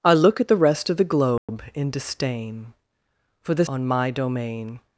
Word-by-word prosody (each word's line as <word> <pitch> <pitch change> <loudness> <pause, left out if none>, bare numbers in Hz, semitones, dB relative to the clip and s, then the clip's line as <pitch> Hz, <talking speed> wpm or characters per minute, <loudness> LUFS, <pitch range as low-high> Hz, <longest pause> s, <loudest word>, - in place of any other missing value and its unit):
I 170 -1 +8
look 190 +10 +5
at 250 - +1
the 225 - +6
rest 150 -4 +3
of 180 - 0
the 195 - +5
globe 125 - -1
in 140 -1 -3
disdain,, 115 -5 -6 0.7
For 165 - -2
the 175 +2 +2
on 130 -3 -5
my 125 0 0
domain! 120 -3 -5
135 Hz, 180 wpm, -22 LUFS, 120-160 Hz, 0.7 s, I